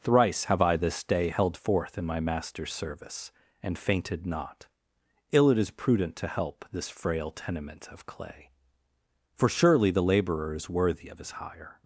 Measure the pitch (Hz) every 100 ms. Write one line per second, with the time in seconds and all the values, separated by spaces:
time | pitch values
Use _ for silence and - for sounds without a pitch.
0 | - 123 110 80 - 92 87 85 82 -
1 | - 90 85 - 92 85 - 95 - -
2 | 82 80 80 82 - - 78 - 80 73
3 | - - - _ _ _ 101 82 - 95
4 | - 85 87 80 71 - - _ _ _
5 | _ _ _ 147 143 110 101 - - 110
6 | 85 - 82 - 78 _ - 92 - -
7 | 90 80 78 - - 85 73 73 - 82
8 | - - 80 - - _ _ _ _ _
9 | _ _ _ - 123 - 175 151 101 90
10 | 90 101 90 80 78 78 - 87 90 82
11 | 90 - 85 - 87 - - -